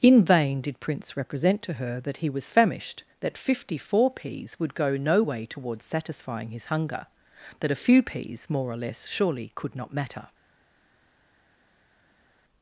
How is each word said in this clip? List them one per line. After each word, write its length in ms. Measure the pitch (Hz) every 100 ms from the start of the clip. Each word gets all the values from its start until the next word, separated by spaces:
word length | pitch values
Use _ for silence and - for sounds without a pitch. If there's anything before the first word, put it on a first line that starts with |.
In 220 | 240 254
vain 360 | 170 175 143 139
did 180 | 135 131
Prince 360 | - 143 -
represent 460 | - 131 139 170 202
to 120 | -
her 280 | 123 123 123
that 160 | 135 135
he 120 | 160
was 200 | 135 -
famished 540 | - 220 101 - - _ _
that 180 | - -
fifty 400 | - 254 - 151
four 320 | - 202 254
peas 500 | 254 135 110 - -
would 140 | 156
go 240 | - 143 139
no 240 | 143 190
way 260 | 196 117
towards 400 | 113 - 123 113
satisfying 680 | - 165 - 156 - 113 113
his 160 | 113 -
hunger 400 | 156 156 - - _ _ - - -
that 120 | 147
a 40 |
few 260 | 139 - 254
peas, 460 | - 135 - 113 -
more 220 | 147 127
or 60 | 117
less, 300 | 117 - -
surely 420 | - 196 127 110
could 200 | - 143
not 180 | 131 117
matter. 360 | 139 135 - - _ _ _ _ _ _ _ _ _ _ _ _ _ _ _ _ _ _ _ _ _ _ _